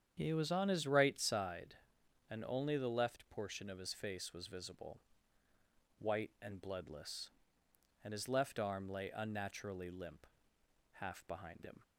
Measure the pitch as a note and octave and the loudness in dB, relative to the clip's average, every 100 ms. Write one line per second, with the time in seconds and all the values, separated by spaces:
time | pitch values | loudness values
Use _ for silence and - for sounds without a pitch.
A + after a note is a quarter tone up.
0 | _ - D#3 D#3+ D3+ F3 G3 F3+ C3+ C#3+ | _ -2 0 2 2 2 4 2 8 10
1 | C#3 - - G#2+ F#2 E2+ - - - _ | 8 6 2 2 2 -2 -10 -18 -20 _
2 | _ _ _ A2 - B2+ D3 D3 B2+ A#2 | _ _ _ -6 0 0 2 2 4 4
3 | A#2+ - - - G2+ - G2+ F#2+ F#2 - | 4 2 -10 -6 -4 -4 -6 -6 -6 -4
4 | G#2 F#2 - F2 G2 F#2+ F2 F2+ D#2 - | -4 -4 -6 -8 -8 -8 -8 -10 -12 -12
5 | _ _ _ _ _ _ _ _ _ _ | _ _ _ _ _ _ _ _ _ _
6 | G#2+ G#2+ A2 _ G#2+ G2 F#2+ F#2 D2+ D2 | 2 2 0 _ -10 -8 -6 -6 -6 -10
7 | - - - - _ _ _ _ _ _ | -8 -8 -10 -14 _ _ _ _ _ _
8 | G#2+ G#2 B2 C3 C#3 - G2+ G2 F#2+ F#2+ | -8 -6 2 2 2 0 0 0 -2 -4
9 | G2 - A2 G#2 G2+ - G#2 F#2 F2+ F2+ | -4 -2 -2 -2 -4 -4 -6 -4 -6 -6
10 | F2 D2 - _ _ _ _ _ _ - | -8 -10 -20 _ _ _ _ _ _ -8
11 | F#2+ F2 - F2+ F2 E2+ - - - | -6 -6 -8 -8 -8 -12 -14 -16 -20